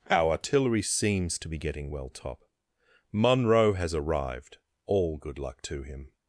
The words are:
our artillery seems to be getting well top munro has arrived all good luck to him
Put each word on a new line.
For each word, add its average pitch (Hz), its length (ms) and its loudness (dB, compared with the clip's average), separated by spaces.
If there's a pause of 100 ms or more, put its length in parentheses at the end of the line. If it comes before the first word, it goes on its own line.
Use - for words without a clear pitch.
our 82 220 4
artillery 117 500 0
seems 98 580 -2
to - 80 -12
be 80 100 -6
getting 73 340 -6
well 67 200 -8
top - 320 -12 (720)
munro 113 640 6
has 87 200 -2
arrived 71 640 -4 (280)
all 85 320 0
good 71 200 -10
luck 67 260 -10
to 71 180 -8
him 69 300 -14 (160)